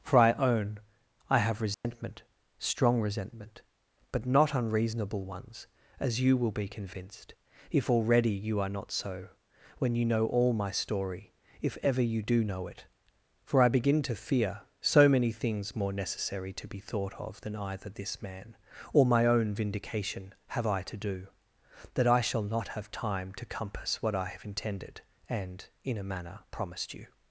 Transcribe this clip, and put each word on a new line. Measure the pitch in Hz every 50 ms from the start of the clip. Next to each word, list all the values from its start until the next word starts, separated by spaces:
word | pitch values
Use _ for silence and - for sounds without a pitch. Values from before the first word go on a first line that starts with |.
For | _ - - 127
I | 117 113 -
own | - 135 127 120 110 104 104 107 104 - _ _ _ _ _ _ _ _ -
I | 135 120
have | 101 110 110 107
resentment, | 113 104 98 _ - 120 - - 107 104 110 - - _ _ _ _ _ _ _
strong | - - - - 131 120 123 120
resentment, | 107 104 101 110 95 95 - 113 107 110 _ - - _ _ _ _ _ _ _ _ _
but | - 120 110
not | 127 127 139 151 147 -
unreasonable | 131 120 110 107 110 113 113 110 117 104 101 - 101 95
ones, | 95 92 90 - 107 113 - - _ _ _ _ _ _ -
as | - 131 113 120
you | 131 131 131
will | 123 123 113
be | 101 107 101
convinced, | 95 - - 101 90 - 95 92 95 - - - - - _ _ _ _ - - -
if | - 143 - -
already | 120 117 110 113 117 120 117 113 104
you | 98 104 110 107 101
are | 98 95
not | 101 101 - -
so, | - - - 101 92 92 92 - - _ _ _ _ _ - - -
when | - 135 123 117
you | 120 117
know | 117 117 110 110
all | - - 123 123 123 120
my | 107 101 98
story | 92 - - - 110 98 98 95 90 90 - - _ _ _ _ - -
if | - 139 - - -
ever | 143 123 127
you | 123 117 113 110 107
do | 110 120 117 110
know | 104 95 92 92
it | 92 - - - _ _ _ _ _ _ _ _ _ _ _ _
for | - - 135 127
I |
begin | 123 117 127 120 139 147 156 139
to | - 117
fear | - - - 143 127 110 95 104 107 - _ _ _
(so | - - - 151 143 143
many | 139 127 123 117
things | 110 - - 117 107 104 98 - -
more | 110 101 98 98
necessary | 98 95 - - - - - 101 98 92 95 95
to | - -
be | 104 - 101
thought | - - - 104 98 95 -
of | - 101 95 98 -
than | - 107 104
either | 107 101 98 95 95 - 101
this | 95 - 98 - - -
man, | - 95 95 95 - 110 110 _ _ _ - - - - -
or | 151 131
my | 123 123 117 117
own | 120 120 120 113 107 101
vindication, | 104 107 104 98 101 - - - 107 98 - - 107 95 98 - _ _
have | _ - 123 110
I | 110 98 95 92
to | - -
do) | 101 107 104 95 92 95 - _ _ _ _ _ _ _ _ - - - - _
that | - 120
I | 120 120 123
shall | 117 - - 117 104
not | 101 110 113 104 -
have | - 107 101 -
time | - - - 107 101 92 92 95 101
to | - 117
compass | - - - 110 101 - - - - - -
what | - 110 101
I | 95 92
have | 92 - - -
intended, | 104 101 - - 110 101 95 - - - - _ _ _ _ _
and, | - 127 107 95 92 90 90 - - _ _ _
in | 135 120
a | 104 98
manner, | 98 98 90 85 85 95 - - _
promised | - - 104 87 85 - - - -
you. | - - - _ _ _ _